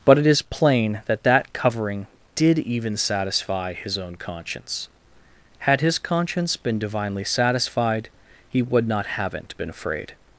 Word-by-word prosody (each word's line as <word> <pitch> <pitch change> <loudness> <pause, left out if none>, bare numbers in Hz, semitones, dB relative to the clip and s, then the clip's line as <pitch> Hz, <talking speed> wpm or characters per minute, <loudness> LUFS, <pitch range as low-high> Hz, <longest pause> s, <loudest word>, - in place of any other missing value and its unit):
But 135 0 +10
it 145 - +2
is 150 0 +7
plain 120 -11 +2
that 110 -1 -1
that 125 +2 +4
covering 105 -5 -1 0.3
did 160 0 +5
even 115 -6 -3
satisfy 95 -3 0
his 100 +3 -4
own 90 -2 -9
conscience. 85 -2 -7 0.7
Had 140 0 +3
his 165 +1 +4
conscience 175 0 0
been 115 -3 -2
divinely 105 -2 -4
satisfied, 120 -2 +1 0.4
he 130 - +1
would 120 -2 +2
not 105 -2 -1
haven't - - -6
been - - -6
afraid. - - -6
115 Hz, 145 wpm, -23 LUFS, 105-135 Hz, 0.7 s, But